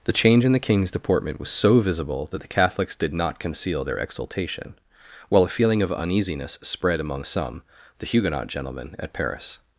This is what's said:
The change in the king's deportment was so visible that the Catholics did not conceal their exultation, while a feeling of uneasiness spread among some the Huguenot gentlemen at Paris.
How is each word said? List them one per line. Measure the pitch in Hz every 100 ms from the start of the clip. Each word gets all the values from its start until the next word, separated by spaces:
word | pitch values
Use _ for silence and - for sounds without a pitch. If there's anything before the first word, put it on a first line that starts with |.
The | -
change | - 113 120
in | 127
the | 131
king's | - 101 92
deportment | 87 - 92 - -
was | -
so | - 101 120
visible | 98 82 73 69 76
that | 92
the | -
Catholics | - 90 - 92
did | - 78
not | 82 85 -
conceal | 85 76 92 76
their | 67 55
exultation, | - - 64 - 85 - - - _ _ - - -
while | 101
a | 87
feeling | - 113 110
of | 92
uneasiness | 90 82 98 92 71 67 -
spread | - - 87 82
among | 76 69
some | 67 - 67 62 _ - - _
the |
Huguenot | 107 117 95 71 52
gentlemen | 76 67 65 60 -
at | -
Paris. | - 69 - - - _